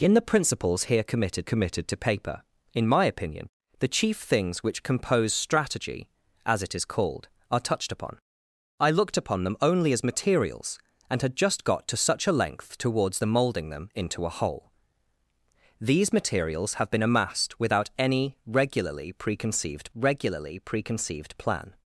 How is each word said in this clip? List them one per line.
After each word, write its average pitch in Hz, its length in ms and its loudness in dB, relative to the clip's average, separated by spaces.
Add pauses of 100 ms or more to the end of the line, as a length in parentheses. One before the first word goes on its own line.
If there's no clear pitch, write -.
"In 190 140 6
the 233 120 4
principles 101 580 2
here 113 180 2
committed 98 440 -2
committed 90 460 -2
to - 200 -4
paper, 101 340 -2 (320)
in 113 140 0
my 160 180 4
opinion, 82 460 -4 (280)
the 156 120 0
chief 214 260 0
things 92 460 0
which - 180 -2
compose 120 540 0
Strategy, - 760 -2 (380)
as 107 160 2
it - 120 -6
is 87 80 -4
called, - 460 -2 (220)
are 120 100 2
touched - 300 -4
upon. - 260 -10 (600)
I 151 100 4
looked 175 300 2
upon 95 240 0
them 95 180 0
only 160 320 4
as 113 100 0
materials, 120 760 0 (320)
and 123 100 0
had 131 140 0
just - 280 0
got - 260 0
to 117 80 -4
such - 300 0
a 196 60 4
length 92 460 -2
towards 110 400 0
the 113 80 0
moulding 110 420 2
them 78 260 -10
into 90 300 -4
a 82 120 -4
whole. - 360 -4 (1040)
"These 151 360 2
materials 87 600 0
have 110 140 -2
been 110 140 2
amassed 110 560 0
without 104 380 2
any 131 480 0
regularly 92 640 -2
preconceived 104 840 -4
regularly 98 640 -2
preconceived 104 800 -6
plan. 95 360 -4 (200)